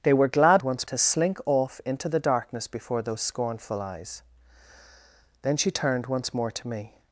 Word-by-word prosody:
They 145 -3 +5
were 135 0 +6
glad 160 +8 +6
once 130 -1 -3
to 130 - -7
slink 170 +8 +4
off 135 -2 +1
into 130 +6 -4
the 160 -1 +1
darkness 120 -4 -1
before 115 +1 -5
those 110 -1 -5
scornful 115 -3 -4
eyes. 95 -8 -10 1.2
Then 140 +2 0
she 190 +6 +2
turned 130 -7 -1
once 130 -1 -3
more 115 -2 -2
to 120 - -8
me. 110 -1 -9
130 Hz, 175 wpm, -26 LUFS, 115-140 Hz, 1.2 s, were